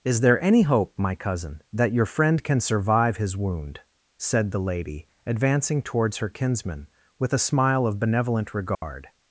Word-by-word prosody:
"Is 125 -3 +1
there 125 +3 +5
any 220 +5 +7
hope, 125 - +2
my 95 -1 -1
cousin, 85 -6 -7
that 120 +2 +1
your 115 -2 +2
friend 155 +2 +2
can 140 -4 +1
survive 110 +1 +2
his 100 -3 -3
wound?" 85 -8 -6 0.4
said 110 -2 0
the 100 - -3
lady, 85 -5 -6 0.2
advancing 135 +4 +1
towards 115 -3 -1
her 110 - -4
kinsman, 95 - -4 0.3
with 130 +1 -2
a 135 - +3
smile 130 -2 +2
of 105 -3 -2
benevolent 115 -1 -1
regard. 100 -3 -6
110 Hz, 170 wpm, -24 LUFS, 95-130 Hz, 0.4 s, any